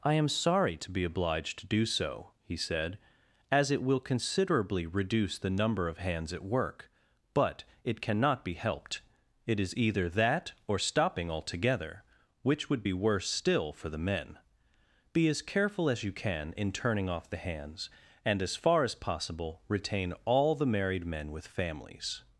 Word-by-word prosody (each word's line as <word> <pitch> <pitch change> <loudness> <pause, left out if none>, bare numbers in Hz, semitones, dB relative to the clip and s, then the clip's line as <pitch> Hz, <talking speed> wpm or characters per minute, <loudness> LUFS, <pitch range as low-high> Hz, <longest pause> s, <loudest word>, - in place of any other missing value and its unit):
"I 150 - +4
am 155 -1 +4
sorry 170 - +3
to 85 - -9
be 90 0 -1
obliged 80 -3 -1
to - - -13
do 110 +1 +3
so," 115 - -1
he - - -7
said, 85 +4 -1 0.5
"as 140 +1 +6
it 140 -3 +2
will 130 0 +4
considerably 115 - +1
reduce 100 +3 0
the 95 - -2
number 100 -2 +1
of 80 +1 -6
hands 85 -3 -3
at 90 - -7
work; 125 +4 -2 0.5
but - - +2 0.2
it - - -3
cannot 125 +5 +2
be 90 -2 -4
helped, - - -4 0.4
it 115 -2 0
is 95 -1 -1
either 105 -7 +2
that 110 +5 +3 0.2
or - - +2
stopping 85 -2 +2
altogether, 85 +5 -1 0.4
which 145 +2 +2
would 140 -8 0
be 100 - 0
worse 100 +1 +1
still 170 - +2
for 80 - -9
the 75 0 -7
men. 95 +3 -2 0.8
Be 165 -1 +5
as 145 - 0
careful 200 -5 +1
as 120 -3 0
you 100 - -2
can 75 -2 -3
in 100 -2 -1
turning 105 -4 0
off 85 -2 -5
the - - -5
hands, 80 -3 -7 0.4
and 105 -3 +3
as 90 - -1
far 165 -1 +5
as - - 0
possible 85 0 -5
retain 100 -3 -1
all 140 +6 +5
the 150 -1 +1
married 95 -6 +1
men 75 -3 -6
with 80 - -10
families. 80 -5 -5
100 Hz, 175 wpm, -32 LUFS, 85-130 Hz, 0.8 s, as